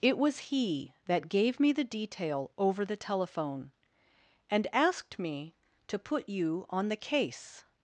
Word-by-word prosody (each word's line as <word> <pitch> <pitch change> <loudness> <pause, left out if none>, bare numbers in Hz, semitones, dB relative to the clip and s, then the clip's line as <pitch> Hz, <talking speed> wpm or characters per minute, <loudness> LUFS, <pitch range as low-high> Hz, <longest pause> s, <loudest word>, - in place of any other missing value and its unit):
It 255 +3 +6
was 280 0 +3
he 190 - -1
that 175 -3 +1
gave 225 - +3
me 290 +1 +7
the 295 0 +1
detail 190 - -4
over 195 +1 +3
the 210 +1 -3
telephone, 165 -10 -3 0.8
and 210 -1 +3
asked 300 - +3
me 160 -2 -5 0.3
to 205 - -2
put 265 +1 -3
you 175 -2 -1
on 190 +3 0
the 215 - 0
case. 280 +8 -2
200 Hz, 155 wpm, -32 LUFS, 165-245 Hz, 0.8 s, me